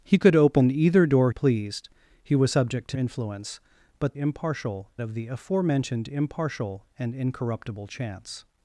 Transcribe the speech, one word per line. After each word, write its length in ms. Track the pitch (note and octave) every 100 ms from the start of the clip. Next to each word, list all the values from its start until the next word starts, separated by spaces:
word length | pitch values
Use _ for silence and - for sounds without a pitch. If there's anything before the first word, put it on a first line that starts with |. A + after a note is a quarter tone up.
He 140 | _ G3
could 180 | G3
open 360 | D#3+ D3 C#3+ B2+
either 340 | C#3 E3 F#3
door 260 | E3 C3+ B2+
pleased; 600 | - C#3+ A2+ G#2 - - _ _ _
he 120 | -
was 180 | C#3+ C3
subject 400 | D3 A#2+ B2+ -
to 60 |
influence 640 | C3+ B2 - G#2+ G2+ G2+ - _ _ _ _
but 160 | C#3
impartial 760 | C#3+ C#3+ C#3+ E3 C#3+ A#2+ G2 G2 -
of 140 | A#2
the 120 | A2+ A2+
aforementioned 840 | C3 - F#3+ F3 C#3 C3 A#2 A2
impartial 760 | C#3+ D3 - D#3 - G#2+ F#2+ _ _
and 160 | A#2+
incorruptible 720 | C3 C3 - A#2 A2 - G#2 G2+
chance. 580 | - A#2+ F#2+ - - _ _